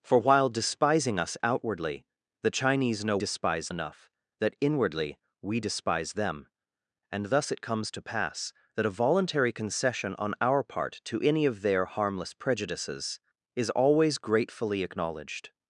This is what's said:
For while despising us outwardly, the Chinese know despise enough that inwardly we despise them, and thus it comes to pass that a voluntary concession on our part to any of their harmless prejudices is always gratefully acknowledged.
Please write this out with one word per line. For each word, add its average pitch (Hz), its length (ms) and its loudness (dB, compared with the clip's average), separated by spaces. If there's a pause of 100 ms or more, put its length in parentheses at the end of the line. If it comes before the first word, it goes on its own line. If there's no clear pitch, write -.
For 127 160 6
while 135 300 6
despising 123 680 2
us - 240 -4
outwardly, 87 600 -2 (380)
the 110 80 4
Chinese 131 540 0
know 107 120 2
despise 87 540 -2
enough 82 420 -8 (300)
that 107 200 0
inwardly 87 580 0 (220)
we 107 200 -2
despise 87 540 -2
them, 82 340 -4 (640)
and 101 140 -4
thus 135 260 0
it - 100 -6
comes 110 300 -4
to 101 100 -12
pass - 500 -6 (240)
that 107 100 0
a 110 40 2
voluntary 135 600 2
concession 107 680 -2
on 104 240 -4
our 131 220 2
part - 400 -6
to - 180 -4
any 151 240 4
of 107 160 0
their 95 240 4
harmless 98 480 -2
prejudices 87 840 -4 (340)
is 113 160 -2
always 151 480 4
gratefully 107 640 0
acknowledged. 82 680 -6 (200)